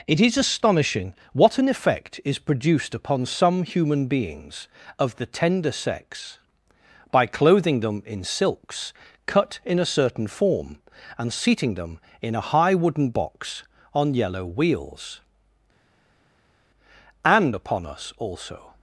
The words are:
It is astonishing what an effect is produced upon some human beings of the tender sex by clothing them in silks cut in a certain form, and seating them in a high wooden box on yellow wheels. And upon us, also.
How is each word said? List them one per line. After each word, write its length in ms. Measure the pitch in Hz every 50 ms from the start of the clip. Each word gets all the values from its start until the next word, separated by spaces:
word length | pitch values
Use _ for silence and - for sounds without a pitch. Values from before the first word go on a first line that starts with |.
| -
It 120 | - 165 151
is 160 | 220 - -
astonishing 760 | 175 170 - - - - 220 190 160 135 - - 110 90 92 - _ - _ _
what 260 | 127 185 220 - -
an 100 | 269 269
effect 500 | 254 - - 180 107 - _ - - - -
is 140 | 143 139 -
produced 560 | _ - 147 123 117 165 170 139 - - -
upon 300 | 113 - - 143 127 127
some 360 | 123 - - 185 175 180 185 170
human 440 | - - 180 165 147 147 143 139
beings 600 | 123 143 135 110 82 73 73 76 73 - - - _ _ - - - -
of 180 | - 143 123 -
the 100 | - 123
tender 440 | - - - 170 170 185 190 160 143
sex 680 | - - - 127 98 - - _ - - - - - _ _ _ _ _ _ _ _ _ _ _ - - - _
by 160 | - 127 123
clothing 540 | - - - 143 156 190 208 160 175 143 120
them 200 | 107 110 104 104 -
in 180 | - 110 98 92
silks 680 | - - - - - - _ _ - - - - - _ - - - _ _ _
cut 320 | - - 202 208 - - - _
in 160 | - 180 180
a 60 | 175
certain 420 | - - 151 135 120 - - 110
form, 520 | 101 - - 202 196 156 92 73 69 73 - _ _ _ - - - -
and 140 | - 120 120
seating 440 | - - - 240 233 - 156 123 98
them 240 | 90 85 85 82 - _ - - _
in 140 | - 113 110
a 140 | 113 - -
high 260 | - 151 165 185 196
wooden 340 | 180 165 170 143 151 143 123
box 540 | 113 110 82 76 _ _ - - - - - _ _ _ _ _ -
on 200 | 147 147 147 135
yellow 320 | 120 110 92 92 92 92
wheels. 760 | 87 87 113 160 175 139 85 71 71 - - - - - - _ _ _ _ _ _ _ _ _ _ _ _ _ _ _ _ _ _ _ _ _ _ _ _ _ _ _ _ _ _ _ _ _ _ - - _ - _ _ -
And 320 | 151 190 220 190 135
upon 340 | 107 92 _ - 113 95 85
us, 260 | 76 71 - - - -
also. 580 | _ 120 101 87 - - - - - - - _ _